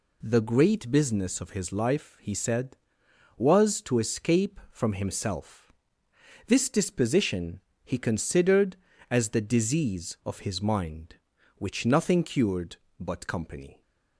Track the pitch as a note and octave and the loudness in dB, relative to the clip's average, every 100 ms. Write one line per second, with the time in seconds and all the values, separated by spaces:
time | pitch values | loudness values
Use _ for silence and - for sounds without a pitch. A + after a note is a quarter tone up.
0 | _ _ A2+ A#2 A2 A#2 F3+ G#3+ A#2 C#3+ | _ _ 0 0 2 4 4 2 0 0
1 | C#3+ G#2 F2+ - F#2 G2+ F2+ G2 A#2 D3 | 2 -2 -4 -8 -8 -8 -6 -2 -2 -2
2 | - _ - G2 - A#2 C3 _ _ _ | -6 _ -8 -6 -2 -4 -4 _ _ _
3 | _ _ _ - B2 F#3+ G#3+ G#3 - A#2+ | _ _ _ 0 4 6 4 0 -2 0
4 | A2 - - F3 G3+ - - - A#2+ G2 | 0 -4 2 2 2 -6 -20 -4 -2 -2
5 | G2 - A2 E2 - - _ _ _ _ | -4 -4 -4 -6 -10 -20 _ _ _ _
6 | _ _ - - - C4 - G#3+ - - | _ _ -20 -20 2 2 4 -2 -2 0
7 | A#2 D#3+ - F#2 E2+ F2+ _ _ - B2+ | 2 2 2 -4 -6 -10 _ _ -6 -4
8 | - G#2+ - F3+ F3 G3 G3+ - _ _ | 0 -2 0 2 4 4 2 -4 _ _
9 | - B2 A2 A#2 G#2+ A#2+ A2 D#3+ C3+ F#2 | -2 0 2 -2 2 0 2 0 0 -4
10 | E2+ - - - G#2 F#2 G#2 G#2+ E2 D#2+ | -8 -12 -12 -8 -8 -4 -2 0 -2 -10
11 | D#2+ - _ _ _ _ G2 - A#2 D3 | -16 -20 _ _ _ _ -8 -2 2 2
12 | - F3+ D#3+ C#3+ G#2+ F2+ E2+ - _ _ | 4 0 0 0 0 0 -6 -14 _ _
13 | F2 E2+ - F#2 D#2+ C#2+ C2+ - _ _ | -10 -8 -6 -8 -8 -12 -16 -20 _ _
14 | _ | _